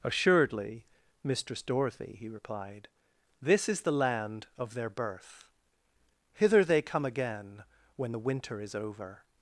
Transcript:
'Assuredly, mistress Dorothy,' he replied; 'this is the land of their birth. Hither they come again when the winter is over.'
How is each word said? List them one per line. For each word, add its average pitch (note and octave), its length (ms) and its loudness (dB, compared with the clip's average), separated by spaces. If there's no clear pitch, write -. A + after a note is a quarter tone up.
'Assuredly, A2+ 800 4
mistress C3 380 -2
Dorothy,' B2+ 580 -2
he A2+ 80 -10
replied; G#2 600 -10
'this F#3 280 4
is G#3 120 -2
the E3+ 100 0
land A2+ 560 0
of A#2 160 -6
their A#2 160 -4
birth. G#2 560 -8
Hither G#3 320 6
they D#3+ 160 4
come D3 240 -2
again A2 580 -6
when A#2 160 -4
the A2+ 80 -4
winter B2+ 420 -4
is G#2 140 -10
over.' G#2 480 -8